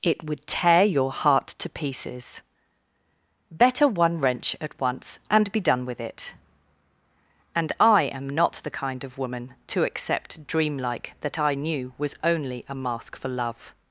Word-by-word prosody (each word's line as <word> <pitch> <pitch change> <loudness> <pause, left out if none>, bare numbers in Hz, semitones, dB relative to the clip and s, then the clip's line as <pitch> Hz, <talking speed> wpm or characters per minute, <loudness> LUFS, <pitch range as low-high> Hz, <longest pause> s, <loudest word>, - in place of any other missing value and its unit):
It 170 -1 +1
would 155 -1 -6
tear 175 +1 +6
your 140 -10 +2
heart 140 0 +3
to - - 0
pieces. 130 -4 -3 1.1
Better 250 - +6
one 170 -8 +2
wrench 130 -3 +1
at 155 - -8
once 130 0 0
and 215 -1 +4
be 220 - +1
done 125 -10 +2
with 125 -1 -7
it. 115 - -5 1.2
And 165 -2 0
I 220 -3 +7
am 135 0 -5
not 155 +5 +1
the 150 - -6
kind 130 -1 -5
of 135 -1 -11
woman 125 -1 -6
to - - +1
accept 155 -3 -1
dreamlike 140 -7 -2
that 150 +1 -4
I 150 -2 +2
knew 140 -3 -4
was 145 -1 -2
only 145 -7 -1
a 140 - -7
mask 125 -3 -5
for - - -7
love." 120 -2 -5
140 Hz, 160 wpm, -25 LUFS, 130-165 Hz, 1.2 s, I